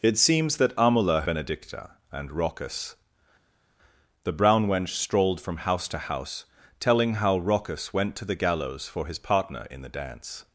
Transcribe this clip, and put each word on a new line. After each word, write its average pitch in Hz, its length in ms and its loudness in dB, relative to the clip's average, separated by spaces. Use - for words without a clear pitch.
It 110 140 4
seems 160 400 2
that 127 200 2
Amula 101 500 4
Benedicta 78 680 -6
and 71 180 -8
Rochus. 76 640 -6
The 92 100 -2
brown 107 360 4
wench 92 220 0
strolled 95 520 0
from 85 160 -6
house 90 300 -2
to 80 100 -6
house - 480 -8
telling 117 380 2
how 98 240 2
Rochus 92 520 -2
went 98 240 0
to 104 100 -10
the 95 100 -2
gallows 76 500 -2
for 78 220 -6
his 76 100 -8
partner 92 540 -2
in 67 100 -12
the 65 80 -14
dance. 65 540 -12